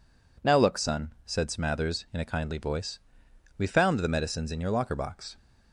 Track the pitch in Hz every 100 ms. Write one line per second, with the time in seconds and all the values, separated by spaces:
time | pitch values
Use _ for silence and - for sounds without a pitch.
0 | _ _ _ - 139 143 104 - - 76
1 | 78 - - - 80 - 78 76 80 87
2 | - 85 80 82 76 76 76 76 - -
3 | _ - - - _ - 95 160 185 135
4 | 85 78 76 - 78 80 90 113 127 71
5 | 69 - - - _ _ _